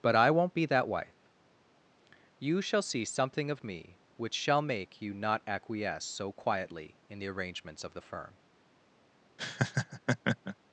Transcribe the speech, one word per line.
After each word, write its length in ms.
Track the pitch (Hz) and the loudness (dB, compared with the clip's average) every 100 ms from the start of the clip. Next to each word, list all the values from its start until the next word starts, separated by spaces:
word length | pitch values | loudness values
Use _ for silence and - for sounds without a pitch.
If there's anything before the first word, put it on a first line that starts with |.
But 140 | 117 | 6
I 160 | 113 123 | 8 8
won't 220 | 160 175 | 6 2
be 120 | 175 | 0
that 220 | 160 131 113 | 4 2 2
wife. 420 | 87 - _ _ _ _ _ _ _ _ _ _ - _ _ | -2 -4 _ _ _ _ _ _ _ _ _ _ -20 _ _
You 220 | 139 180 | 0 0
shall 200 | 185 208 | 2 0
see 240 | - 123 | 2 -4
something 460 | 104 - 131 - 143 | -2 0 0 0 -4
of 120 | 143 | -6
me 360 | 113 87 - - _ | -6 -10 -14 -20 _
which 180 | - 113 | -8 -4
shall 280 | - - 147 | -2 4 4
make 400 | 147 113 90 - | 4 -2 -4 -8
you 120 | 104 | -8
not 280 | 101 107 110 - | -2 0 0 0
acquiesce 580 | 98 - 110 104 78 | -6 -4 -4 -2 -4
so 300 | - - 101 | -8 -6 -8
quietly 640 | - - 101 92 85 78 _ _ | -2 -2 0 -4 -10 -14 _ _
in 100 | 101 | -8
the 80 | 98 | -6
arrangements 580 | 98 90 85 82 76 | -6 -6 -8 -14 -12
of 100 | - | -12
the 60 | 90 | -12
firm." 380 | - 90 - 101 _ _ _ _ _ _ _ _ _ - - - - - - - - 117 - - - - _ | -12 -12 -12 -18 _ _ _ _ _ _ _ _ _ -12 -12 -4 -2 -2 -8 -6 -4 0 0 -2 -6 -14 _